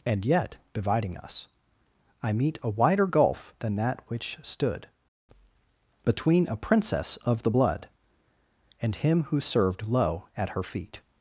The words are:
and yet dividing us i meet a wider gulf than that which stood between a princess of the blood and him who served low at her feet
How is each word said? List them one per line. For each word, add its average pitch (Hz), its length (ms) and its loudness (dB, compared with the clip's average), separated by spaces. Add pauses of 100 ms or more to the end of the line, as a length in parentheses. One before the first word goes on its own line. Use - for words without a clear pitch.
and 101 200 0
yet 143 320 0 (160)
dividing 101 440 -2
us - 300 -14 (760)
i 110 100 0
meet 139 300 0
a 120 60 -2
wider 151 380 4
gulf - 540 2
than 104 160 -2
that 113 320 -2
which - 340 -8
stood - 460 -4 (1160)
between 165 420 4
a 113 80 -4
princess - 720 0
of 117 180 0
the 110 80 2
blood 110 400 0 (880)
and 110 160 -2
him 160 300 2
who 143 160 0
served 101 460 0
low 104 400 0 (100)
at 101 140 -2
her 95 120 -4
feet - 360 -10 (220)